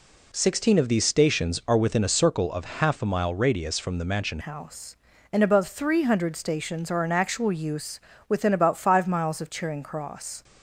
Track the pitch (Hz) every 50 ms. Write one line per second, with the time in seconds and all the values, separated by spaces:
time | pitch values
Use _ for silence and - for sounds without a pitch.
0 | _ _ - _ _ _ - - - 190 180 - - 226 214 175 131 117 120 110
1 | - - - 151 147 156 - - 87 85 85 - _ - 117 113 113 110 - 117
2 | 101 90 - - 165 165 - - 92 76 - 90 87 - - - 156 156 139 -
3 | 120 101 95 90 87 87 87 92 117 139 123 90 78 80 80 - - 95 90 87
4 | 82 90 98 104 104 - - 80 - - 147 147 165 - - - - - - _
5 | _ _ _ _ _ _ - 208 214 185 208 202 180 - - - 285 294 320 339
6 | 311 240 226 180 170 170 156 - - - 160 156 - - 175 160 165 - 180 170
7 | 165 165 170 175 190 - - - 233 214 185 156 160 156 151 147 - - - -
8 | _ - - - _ _ 214 196 - 214 196 180 170 165 170 - - 196 185 185
9 | 175 185 180 170 165 160 156 - 160 - - - 180 160 151 143 135 - - 156
10 | 147 143 - - - - - - _ _ _ _